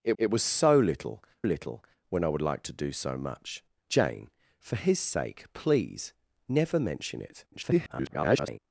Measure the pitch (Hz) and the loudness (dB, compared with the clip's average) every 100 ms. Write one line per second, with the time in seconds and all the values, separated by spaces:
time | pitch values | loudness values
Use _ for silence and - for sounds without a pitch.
0 | 110 110 110 113 - - 160 143 101 69 | 0 0 2 2 0 2 6 6 4 0
1 | 62 55 _ _ 110 76 - 57 _ _ | -8 -10 _ _ -2 -2 -4 -10 _ _
2 | _ 90 82 76 76 71 - 65 73 67 | _ 0 0 0 0 -2 -8 -6 -6 -4
3 | 71 65 69 - - - _ _ _ 139 | -6 -4 -6 -8 -12 -14 _ _ _ 2
4 | 82 53 52 _ _ _ - 110 185 185 | 2 -2 -14 _ _ _ -8 -2 0 0
5 | - - 60 - - - 151 143 69 50 | 0 -4 -4 -8 -20 -6 2 2 2 -8
6 | - _ _ _ - 139 160 170 107 71 | -14 _ _ _ -2 0 2 0 0 -4
7 | - 57 50 - - 80 - 165 - 67 | -6 -8 -12 -16 -20 -12 2 2 2 -8
8 | 67 71 78 123 71 55 _ | -6 -2 2 2 2 -10 _